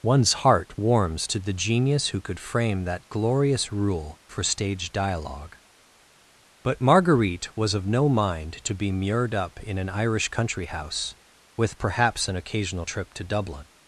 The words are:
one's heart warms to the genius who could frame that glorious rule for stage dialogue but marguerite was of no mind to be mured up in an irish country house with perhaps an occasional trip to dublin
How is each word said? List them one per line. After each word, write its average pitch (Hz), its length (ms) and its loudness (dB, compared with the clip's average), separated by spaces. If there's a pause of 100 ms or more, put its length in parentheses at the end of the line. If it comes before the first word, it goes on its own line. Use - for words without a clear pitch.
one's 120 300 6
heart - 440 4
warms 104 500 2
to - 120 -4
the 98 140 -4
genius 120 540 0
who - 140 -4
could 90 180 -8
frame 107 460 -2
that 87 240 -6
glorious 131 640 0
rule 92 560 -2
for - 160 -6
stage 98 480 -2
dialogue 80 680 -4 (1040)
but 131 180 -2
marguerite 131 760 4
was 107 180 0
of 98 120 -2
no 123 240 4
mind 90 440 0 (100)
to - 100 -4
be 98 180 -2
mured 107 440 0
up 92 260 -4
in 101 160 -4
an 95 120 -2
irish 107 400 0
country 113 360 -2
house - 500 -8 (420)
with 113 200 0
perhaps 113 500 0
an 95 80 -4
occasional 90 500 -4
trip - 300 -8
to - 100 -10
dublin 90 460 -4 (180)